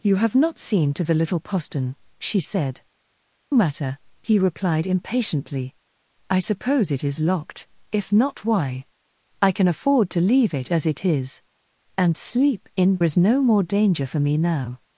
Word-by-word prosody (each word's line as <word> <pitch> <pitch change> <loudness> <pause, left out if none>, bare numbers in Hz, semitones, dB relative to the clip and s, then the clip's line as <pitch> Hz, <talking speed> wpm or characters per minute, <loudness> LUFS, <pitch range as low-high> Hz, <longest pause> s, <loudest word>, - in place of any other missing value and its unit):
"You 200 -2 +3
have 220 +2 +1
not 315 +5 +2
seen 160 -9 +1
to 175 - -1
the 165 - 0
little 165 +2 0
postern," 150 -8 -4 0.2
she 205 - +1
said. 145 -7 -1 0.7
"Matter," 145 - +1 0.2
he 215 -2 +2
replied 175 -2 0
impatiently. 160 - -1 0.5
"I 185 0 +2
suppose 210 - +1
it 140 -1 -2
is 140 +1 -2
locked; 165 0 -3 0.2
if 205 -1 -3
not 240 +1 +2
why, 140 - -1 0.6
I 195 -1 +4
can 190 0 +2
afford 225 - +2
to 175 - -1
leave 225 +2 +3
it 135 +2 -5
as 165 -2 +1
it 160 +4 -2
is 135 -7 -1 0.6
and 175 -4 +2
sleep 255 -2 +1
in 185 0 +3
is 165 -2 +1
no 220 +10 +4
more 220 -6 +4
danger 185 -6 +1
for 150 +4 -4
me 145 +1 +1
now." 145 -7 -2
180 Hz, 165 wpm, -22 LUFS, 150-210 Hz, 0.7 s, I